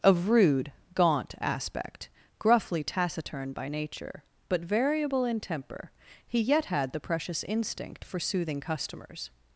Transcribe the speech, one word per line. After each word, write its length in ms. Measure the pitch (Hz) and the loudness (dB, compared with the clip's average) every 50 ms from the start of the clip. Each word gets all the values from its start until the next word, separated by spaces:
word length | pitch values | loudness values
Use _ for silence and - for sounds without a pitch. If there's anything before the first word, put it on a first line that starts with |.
| - | 8
Of 260 | 196 185 175 175 202 | 6 6 6 4 4
rude, 420 | 233 240 202 156 139 131 127 - - _ _ _ - | 6 8 8 8 6 4 0 -4 -10 _ _ _ 2
gaunt 400 | - 175 165 151 135 - - - - | 4 4 4 4 2 -2 -6 -8 -4
aspect, 680 | - 156 139 - - - - - - - - - - - _ _ _ _ _ _ | -4 -2 -2 -2 -6 -6 -6 -8 -8 -8 -10 -14 -18 -18 _ _ _ _ _ _
gruffly 440 | - 214 233 226 - - 180 160 147 | 4 6 6 6 4 -2 -4 -4 -4
taciturn 680 | - - 190 180 170 - 175 - - - 139 135 135 135 | -2 -2 -2 -2 -2 -4 -6 -8 -6 -8 -6 -6 -6 -6
by 160 | - 131 | -6 -6
nature, 560 | 143 147 151 151 156 - - - - - - _ _ _ _ _ _ | -6 -4 -6 -6 -6 -8 -10 -10 -10 -12 -14 _ _ _ _ _ _
but 120 | 185 165 | -2 -2
variable 640 | 170 170 202 226 254 285 302 311 302 277 269 262 247 | 0 0 0 2 2 2 2 0 0 0 0 0 0
in 160 | 240 233 220 | 0 -2 -2
temper, 500 | - - 175 143 135 _ - - - - _ _ - - - - _ | -2 -4 -4 -4 -4 _ -12 -12 -12 -14 _ _ -20 -20 -20 -20 _
he 140 | _ - 240 | _ 0 0
yet 260 | 214 226 277 311 - | 2 4 2 2 2
had 260 | - 180 147 135 131 | 0 0 0 0 0
the 80 | - 156 | -4 -8
precious 420 | - - 170 160 - - 170 - - | -4 -2 -4 -4 -2 -6 -8 -6 -4
instinct 600 | - 214 226 220 - - - - - - - - | -2 -2 -2 -2 -4 -6 -8 -8 -10 -10 -14 -12
for 160 | - - 175 | -8 -6 -6
soothing 400 | - - - 185 175 156 147 143 | -4 -2 -2 -2 -2 -2 -4 -4
customers. 720 | - - 160 147 - - - - 95 - 165 - - - _ _ _ _ _ | -4 -4 -6 -4 -6 -10 -10 -12 -14 -14 -12 -14 -14 -14 _ _ _ _ _